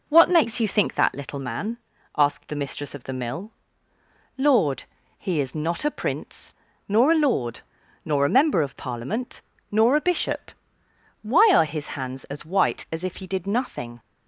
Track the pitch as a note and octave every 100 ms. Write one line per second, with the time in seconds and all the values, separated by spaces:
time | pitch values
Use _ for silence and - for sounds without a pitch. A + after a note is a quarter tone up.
0 | _ D#4 - F4 A#3 - A3 - E3+ -
1 | C3 - C#3 C#3 C3 A#2 G3+ A#3 _ _
2 | _ - D3 - - D3 C#3 - C#3+ C3+
3 | - B2+ A#2+ C#3+ G#3+ _ _ _ _ _
4 | _ _ _ - C#4+ B3+ D3+ C3+ - _
5 | _ _ - D#3+ C3 D#3 D#3 E3+ D4+ -
6 | D3+ C#3 - - - _ _ _ - G#3
7 | C#4 D#4+ D4+ D#3 A#2+ - _ _ _ _
8 | - C#3+ C#3+ A3 D#4 G3+ C#3 - C3 A#2+
9 | B2 A3 B3+ - _ _ _ G#3 A3+ D4
10 | F4+ E4+ - - - - _ _ _ _
11 | _ _ G#3 C#4 A4 A3+ D#3 D#3 - -
12 | B2+ C3 - D3 D#3 F#3+ C3+ - - E3
13 | F3+ - F#3 F#3+ F3+ A3 B3+ - A#2 A#2+
14 | _ _